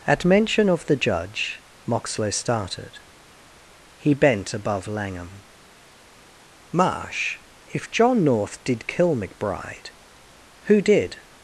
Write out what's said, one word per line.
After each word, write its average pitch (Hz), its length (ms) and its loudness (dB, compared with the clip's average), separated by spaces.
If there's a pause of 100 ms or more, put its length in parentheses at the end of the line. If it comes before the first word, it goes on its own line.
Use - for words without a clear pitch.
At 143 180 2
mention 208 460 4
of 170 160 0
the 147 100 4
judge, 101 680 -4 (240)
Moxlow 113 440 -4
started. - 720 -6 (960)
He 147 180 0
bent 123 400 2
above 104 340 -4
Langham. 98 540 -8 (1300)
"Marsh, - 680 -2 (280)
if - 220 -8
John 233 340 4
North 113 400 0
did 120 240 -4
kill 170 280 0
McBride, - 760 -8 (720)
who 208 180 4
did?" 175 380 2 (260)